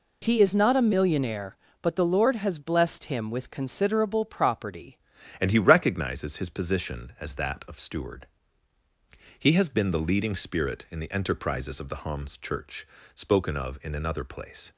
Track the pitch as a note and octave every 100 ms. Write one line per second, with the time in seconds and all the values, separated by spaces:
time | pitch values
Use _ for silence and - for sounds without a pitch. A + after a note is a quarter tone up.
0 | _ _ - A#3 G3 G3+ G#3+ C4 A#3 F#3+
1 | F#3+ D3+ B2+ G#2+ G2 - _ _ E3+ F3
2 | E3+ F#3 A#3 A#3+ G3+ D#3 C#3+ E3+ E3+ -
3 | - B2+ A2 A#2+ - - C3+ - G3 A3
4 | G#3+ A3 A3 - C#3 A2+ G#2 F2+ - -
5 | _ _ - - F#2+ A2 G2 F3 C#3 E2
6 | C2+ C2+ - - F2+ - F2 F#2+ - A#1+
7 | A#1+ - D2+ C#2 C#2 - - - - D#2+
8 | A#1+ B1 - _ _ _ _ _ _ _
9 | _ - - - C3+ E3+ E3+ A2 G2 D#2+
10 | D#2+ G2+ A2 F#2+ - E2+ C#2 - - E2
11 | D#2 G2+ F#2 - - C2 B1+ C#2+ C#2 -
12 | D#2+ D2 C#2+ - - D2+ - - - -
13 | - - - G2+ F#2 C#2+ C2 C2 D#2+ D2+
14 | D#2+ D2+ C2+ - - - -